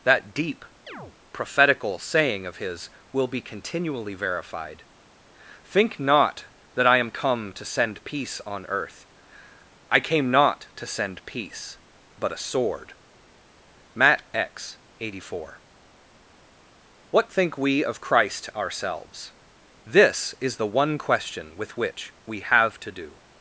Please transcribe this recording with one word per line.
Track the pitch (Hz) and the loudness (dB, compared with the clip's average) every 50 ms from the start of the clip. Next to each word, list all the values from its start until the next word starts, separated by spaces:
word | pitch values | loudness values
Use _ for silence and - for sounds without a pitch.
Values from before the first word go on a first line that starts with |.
| _ | _
That | 127 131 120 - 104 - | 4 4 4 2 -4 -4
deep, | 143 165 165 135 - - - - - _ - - 233 - - - _ - - | -4 -4 -4 -6 -10 -14 -20 -20 -20 _ -18 -16 -14 -16 -16 -18 _ -20 -18
prophetical | - - 117 - - 143 139 139 135 - - 104 92 82 | -8 -8 -8 -2 4 6 6 6 6 2 0 -4 -4 -4
saying | - - - 156 156 135 107 98 95 | -6 0 2 2 2 2 0 -2 -6
of | 90 - | -8 -8
His | - 107 92 87 85 - - - - - - | -6 -6 -6 -6 -8 -12 -18 -18 -20 -20 -6
will | - 135 131 | -2 -2 -2
be | 120 131 123 | -2 -2 -8
continually | - - 117 101 - - - 170 180 160 143 120 110 104 98 | -8 -8 -14 -12 -10 -6 -6 -4 -4 -4 -6 -6 -6 -8 -6
verified:" | 90 101 95 90 85 80 - - 82 80 78 71 - - _ - - _ _ _ _ _ - - - - - - - - | -4 -2 -2 -2 -4 -6 -8 -10 -10 -10 -10 -14 -18 -20 _ -20 -20 _ _ _ _ _ -20 -20 -20 -20 -20 -20 -20 -20
Think | - - 190 226 226 - - | 0 2 2 2 2 0 -4
not | 139 135 143 147 127 95 - - - - - - - - - | 2 4 6 6 6 4 0 -8 -18 -20 -20 -20 -20 -8 0
that | 127 127 | 4 6
I | 123 127 | 6 6
am | 127 120 113 | 6 4 0
come | - - - 139 123 117 107 98 92 | -4 -2 0 0 0 0 -2 -8 -10
to | - 104 | -12 -12
send | - - - 120 110 104 92 - | -6 0 0 0 0 -2 -10 -12
peace | - - 147 123 - - - - | -8 -8 -8 -6 -8 -10 -12 -10
on | 104 101 98 92 | -8 -8 -8 -6
earth; | - 98 98 82 - - - - _ - - - - - - - - - - - - - - - | -4 -4 -4 -4 -6 -12 -20 -20 _ -20 -20 -20 -20 -20 -20 -20 -20 -20 -20 -20 -20 -20 -20 -4
I | - 117 135 | 2 2 2
came | 135 - 165 156 135 123 | 2 2 0 2 2 4
not | 127 139 147 127 - - - - - | 6 6 6 6 2 0 -12 -18 -14
to | - 120 | -14 -12
send | - - - 107 98 92 - - | -10 -4 -4 -4 -4 -4 -10 -16
peace, | - - 123 101 85 - - - - - - _ - - - _ - - | -10 -10 -10 -10 -10 -12 -14 -16 -16 -18 -20 _ -20 -20 -20 _ -20 -10
but | - 110 95 | -6 -4 -4
a | 80 | -4
sword." | - - - - 131 123 104 82 71 - - - - _ _ _ - - - _ _ _ _ _ _ _ - - - - _ _ | -6 -10 -4 -2 0 0 0 -2 -4 -10 -18 -20 -20 _ _ _ -20 -20 -20 _ _ _ _ _ _ _ -20 -20 -20 -20 _ _
(Matt. | 113 127 143 143 - - - - | 4 6 6 6 4 -2 -6 -4
x. | 113 90 - _ - - - - - _ - _ - | -4 -4 -4 _ -16 -16 -16 -16 -20 _ -20 _ -10
eighty | 117 110 98 95 - - | -10 -8 -8 -10 -10 -8
four.) | 101 87 78 73 - - - _ _ _ _ _ _ _ _ _ _ - _ _ - - - - _ _ - _ _ _ _ _ _ _ - - | -8 -8 -8 -10 -16 -20 -20 _ _ _ _ _ _ _ _ _ _ -20 _ _ -20 -20 -20 -20 _ _ -20 _ _ _ _ _ _ _ -10 2
What | - 208 226 - | 2 2 2 2
think | - 190 185 165 - | 0 0 0 0 0
we | 139 135 139 135 143 - | 0 0 2 2 2 0
of | - 113 - | -2 -4 -6
Christ | - - 139 120 107 98 - - - - - | -2 4 4 6 6 4 -2 -10 -12 -8 -6
ourselves? | 110 101 87 - - - 92 82 - - - - - - - - - - - _ _ _ _ _ - _ | -6 -6 -4 -6 -6 -4 -4 -6 -6 -10 -16 -18 -18 -18 -18 -20 -20 -20 -20 _ _ _ _ _ -20 _
This | 110 117 185 208 131 - - - - - - | 4 6 8 8 8 4 -2 -8 -8 -6 -4
is | 131 131 - | -4 -4 -2
the | - 110 | -2 -4
one | 104 101 131 143 156 151 | 0 2 2 2 2 0
question | 143 - - 123 107 - - - 90 80 78 80 | -4 2 2 2 2 2 -6 -10 -10 -12 -12 -8
with | 95 107 - - | -10 -10 -8 -2
which | 120 113 - - - - - - - _ | -2 -2 -2 -2 -8 -16 -16 -18 -18 _
we | - 113 101 | -10 -10 -8
have | - - 131 117 113 113 - - | 0 4 4 6 6 4 0 -8
to | - 107 | -14 -12
do. | 95 92 82 73 - - _ _ _ - | -12 -12 -14 -14 -16 -20 _ _ _ -20